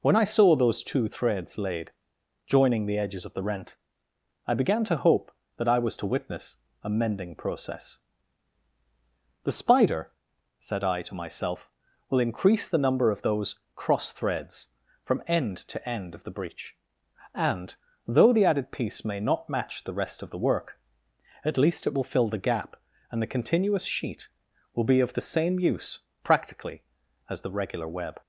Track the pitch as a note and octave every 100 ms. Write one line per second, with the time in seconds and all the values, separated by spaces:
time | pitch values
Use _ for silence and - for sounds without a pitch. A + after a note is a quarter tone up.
0 | C3+ G#3 G3+ - G3+ C#3+ B2 A2 - C#3
1 | A2 - A#2+ G2+ E2 - G2+ E2+ E2 _
2 | _ _ _ _ _ C3+ C3 A2+ G#2 G#2
3 | G#2 F#2+ F#2+ - G2 G2+ F#2 - _ _
4 | _ _ _ _ - A#2 C3 A3 A3 D3
5 | F3 A#2+ - _ _ - A#2+ B2 A#2+ -
6 | G2 C3 - E2+ - - _ _ G#2+ G#2+
7 | A#2 G2 F2 F2 G2 E2+ - - - -
8 | _ _ _ _ _ _ _ _ _ _
9 | _ _ _ _ - - - C4 F3+ E2
10 | - _ _ _ _ _ - G2+ F#2+ F2+
11 | - F2+ E2+ - F#2+ F2+ - _ _ _
12 | _ C3 A#2 A2 F#3+ A3 - D#3+ C3+ C3
13 | A#2+ G2+ A2 G#2+ G2+ - _ - - -
14 | - - G#2+ E2+ D2 - - _ _ _
15 | - C3 - E3+ A#2+ F#2 - A2+ - A#2
16 | F#2 - - F#2+ F2+ - - _ _ _
17 | _ _ - - D#3+ F#2+ F2+ - _ _
18 | - A#2+ A3 A3+ F#3 C#3+ C3 - A2 -
19 | G#2+ G2+ A2+ D#3+ - C3+ A2 - - F#2
20 | F#2+ - G2 F2+ B2 G#2+ - - _ _
21 | _ _ _ - D3+ C3+ D#3 - D3+ C3+
22 | C3 C3 A#2 G#2 B2 A2+ - - _ _
23 | _ A#2 A2+ B2+ A2+ E3+ G3 G3+ - -
24 | C3 D#2+ - _ _ _ _ - A2+ C3
25 | B2 - - E3 E3 F#3 F3+ F#2+ - -
26 | _ _ - A#2+ - - - - _ _
27 | _ _ - F#2+ G2 G2+ G2 F2 D#2+ F2
28 | E2+ -